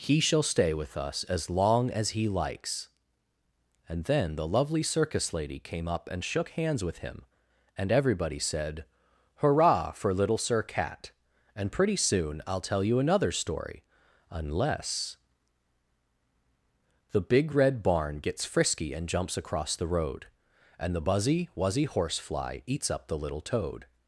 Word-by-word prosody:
He 145 +2 +4
shall 155 0 +5
stay 115 - +3
with 75 -3 -7
us - - -3
as 80 - -2
long 110 +7 +4
as 110 +1 -1
he 110 0 +1
likes," 95 -4 -3 1.0
and 80 0 -6
then 80 -2 +1
the 80 0 -4
lovely 150 - +2
circus 155 0 +1
lady 75 -4 -6
came 85 -1 -7
up 85 -1 -4
and 90 -1 -6
shook 165 - -1
hands 160 - -1
with 85 -2 -5
him, - - -11 0.5
and 95 0 -2
everybody 90 - +2
said, 75 0 -3 0.5
"Hurrah 155 +4 +5
for 100 - -1
Little 100 +4 +2
Sir 115 -3 +1
Cat!" - - -5 0.4
And 100 -1 -4
pretty 195 - +3
soon 80 - +2
I'll 95 0 -3
tell 100 +2 -1
you 115 +5 +3
another 165 +10 +3
story - - -4 0.5
unless 75 -3 -2 1.9
The - - +2
Big 135 - +3
Red 135 -5 +4
Barn 80 -6 +1
gets 75 - -4
frisky - - +1
And 85 +2 -6
jumps 90 +2 -2
across - - -2
the 90 - -4
road, 85 -2 -2 0.5
And 85 +3 -3
the 85 -3 -4
buzzy, 145 - +2
wuzzy 110 +12 +1
horsefly - - -3
Eats - - -1
up - - -5
the 80 - -3
little 75 0 -6
toad. - - -4
95 Hz, 150 wpm, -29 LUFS, 80-135 Hz, 1.9 s, shall